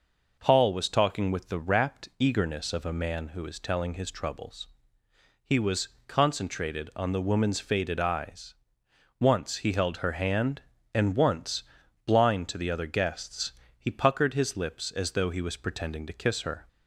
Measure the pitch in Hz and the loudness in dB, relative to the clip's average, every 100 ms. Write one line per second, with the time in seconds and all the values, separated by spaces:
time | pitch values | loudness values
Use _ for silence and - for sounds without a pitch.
0 | _ _ _ _ - 131 117 92 - - | _ _ _ _ 4 6 6 0 0 2
1 | 101 - 98 92 - 87 82 101 139 _ | 2 2 0 0 -4 -6 2 2 2 _
2 | - _ 135 117 82 76 - 85 82 82 | -20 _ 2 2 0 -4 -6 -4 -4 -4
3 | 85 82 78 87 78 - - 90 87 87 | -2 -4 -6 -8 -10 -10 -4 -2 -2 -6
4 | 92 - 78 69 - - - _ _ _ | -8 -6 -8 -8 -14 -14 -18 _ _ _
5 | _ _ _ _ _ 135 101 92 - _ | _ _ _ _ _ 2 2 0 -4 _
6 | - - 147 - 95 - 80 78 76 - | -4 2 2 2 -6 -4 -4 -4 -8 -6
7 | 92 95 95 104 107 98 - 101 87 85 | -2 0 2 2 2 0 -2 -2 0 0
8 | 87 82 73 - - _ _ _ _ _ | 0 -2 -6 -14 -20 _ _ _ _ _
9 | _ _ 131 110 73 - 110 98 90 85 | _ _ 4 4 0 -2 0 2 0 0
10 | 90 82 95 101 127 139 _ _ _ 113 | -4 -2 0 2 0 -4 _ _ _ 0
11 | 101 98 151 82 - - - - _ _ | 2 4 2 2 -6 -10 -10 -20 _ _
12 | - 113 117 98 85 - 87 85 82 101 | 4 6 6 2 -4 -4 -2 -2 -2 0
13 | 90 - - - - - - _ - - | 0 -2 -14 -8 -8 -10 -20 _ -8 2
14 | 135 - 143 135 131 98 82 - - - | 2 4 0 0 -2 -2 -4 -4 -8 -4
15 | 90 - 90 87 87 - 92 - 82 78 | -2 0 0 -2 -4 -4 -8 -6 -6 -6
16 | 78 - 120 - 85 73 - _ | -10 -4 -2 -2 -6 -8 -12 _